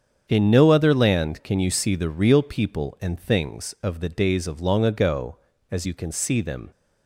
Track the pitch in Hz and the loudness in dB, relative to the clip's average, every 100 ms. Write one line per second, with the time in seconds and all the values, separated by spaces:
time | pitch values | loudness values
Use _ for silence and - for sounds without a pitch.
0 | _ _ _ 110 104 120 156 151 151 135 | _ _ _ 2 4 6 6 6 4 4
1 | 113 90 78 78 - 95 92 - 107 92 | 4 2 -2 -6 -4 -2 0 -2 -2 -2
2 | 85 78 107 143 143 - 101 80 71 - | -4 0 4 4 2 -4 -4 -4 -8 -6
3 | 90 85 - 107 71 55 - - 104 82 | -8 -8 -2 -2 -2 -10 -14 -8 -8 -6
4 | 85 82 95 92 85 76 87 101 113 107 | -8 -2 0 0 -4 -6 -2 0 0 0
5 | 95 71 62 - _ _ _ 92 90 87 | 0 0 -6 -14 _ _ _ -6 -6 -8
6 | 85 - - 123 82 64 57 _ _ _ | -8 -8 -4 -4 -4 -10 -14 _ _ _